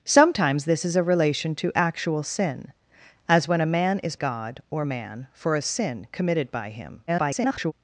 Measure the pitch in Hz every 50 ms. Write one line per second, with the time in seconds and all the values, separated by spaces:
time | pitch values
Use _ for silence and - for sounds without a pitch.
0 | _ - - 277 302 349 320 - 175 139 135 147 139 165 165 156 - 175 165 185
1 | 170 175 180 175 156 151 143 - - 160 156 - - 180 - - 175 165 160 -
2 | - 170 156 151 147 - - - 202 160 127 - - - - _ _ _ _ -
3 | - - _ _ _ - 170 170 165 165 175 165 160 160 165 170 180 185 196 196
4 | - 165 - _ 147 135 120 113 110 113 127 - _ _ 151 156 147 143 131 120
5 | 110 101 107 117 135 - _ - - 165 156 147 139 - - - 226 151 120 107
6 | 95 - - - 180 175 170 165 135 - - 117 104 104 110 113 90 67 - -
7 | _ - 170 175 156 143 135 - 233 262 - - - 165 - _